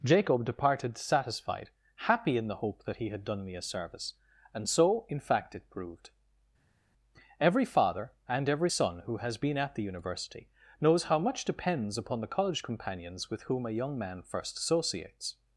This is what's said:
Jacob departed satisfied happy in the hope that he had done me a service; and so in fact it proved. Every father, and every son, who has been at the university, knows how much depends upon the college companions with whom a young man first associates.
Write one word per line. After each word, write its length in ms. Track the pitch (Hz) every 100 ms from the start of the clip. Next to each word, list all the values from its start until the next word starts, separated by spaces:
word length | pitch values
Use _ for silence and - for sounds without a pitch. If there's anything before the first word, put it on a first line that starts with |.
Jacob 400 | 127 175 196 127
departed 540 | 120 117 139 135 123 113
satisfied 720 | - 147 127 110 - 95 - _ _ - -
happy 280 | 233 202
in 120 | 120 110
the 80 |
hope 300 | 98 110 -
that 120 | - 101
he 120 | 110
had 140 | 104
done 220 | 101 101
me 100 | 95
a 60 | 90
service; 540 | - 98 85 - - - _ _ -
and 160 | 110 107
so 380 | - 175 226 -
in 100 | 143
fact 340 | - 117 90
it 160 | 101 _
proved. 400 | 98 90 85 - _ _ _ _ _ _ _ _ _ _ - - -
Every 240 | 156 220
father, 480 | 240 - 98 87 117 _
and 220 | - 127 143
every 220 | 147 175
son, 320 | - 101 87 -
who 100 | 113
has 220 | 120 110
been 200 | 143 143
at 180 | 139
the 80 | -
university, 680 | 101 90 - 87 - - - _ - -
knows 240 | 156 170
how 140 | - 156
much 260 | 208 -
depends 520 | - - 180 165 104 104
upon 220 | - 120
the 80 | 110
college 380 | - 196 160
companions 680 | - 113 - 92 85 90 -
with 140 | 110
whom 240 | - 127 120
a 100 | 110
young 220 | 135 139
man 240 | 95 90
first 340 | - 92 - -
associates. 800 | - 165 165 90 - _ - - _